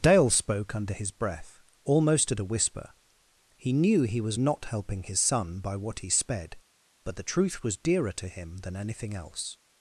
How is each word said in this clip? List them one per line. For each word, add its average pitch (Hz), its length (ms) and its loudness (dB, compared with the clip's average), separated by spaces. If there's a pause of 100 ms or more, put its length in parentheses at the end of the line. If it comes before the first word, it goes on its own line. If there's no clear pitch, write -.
Dale 160 300 8
spoke - 420 0
under 104 220 -4
his 104 160 -6
breath, - 500 -6 (220)
almost 151 480 4
at 107 80 0
a 101 60 -2
whisper. - 480 -2 (600)
He - 160 -2
knew 170 300 4
he 117 180 0
was 107 200 -2
not 139 280 0
helping 101 380 -4
his 92 160 -4
son 95 400 0
by 98 160 -6
what 104 240 -8
he 95 100 -12
sped, 90 460 -2 (480)
but 95 140 -8
the 92 60 -10
truth - 400 0
was 110 160 -4
dearer 165 340 0
to - 160 -8
him 87 300 -12
than 92 180 -10
anything 104 380 -8
else. - 420 -10 (240)